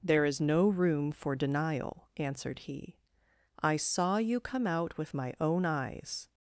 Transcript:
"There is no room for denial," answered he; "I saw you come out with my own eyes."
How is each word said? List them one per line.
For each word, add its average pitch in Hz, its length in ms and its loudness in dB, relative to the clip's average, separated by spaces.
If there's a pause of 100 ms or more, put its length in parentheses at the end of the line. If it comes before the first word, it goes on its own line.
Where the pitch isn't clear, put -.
"There 151 220 6
is 143 160 0
no 156 280 4
room 165 440 2
for 143 240 -2
denial," 143 800 -2
answered 139 440 -6
he; - 360 -12 (640)
"I 156 140 2
saw 180 400 0
you 226 240 0
come 254 260 -2
out 165 300 -2
with 156 160 -6
my 127 280 -4
own 170 260 2
eyes." - 600 -4 (160)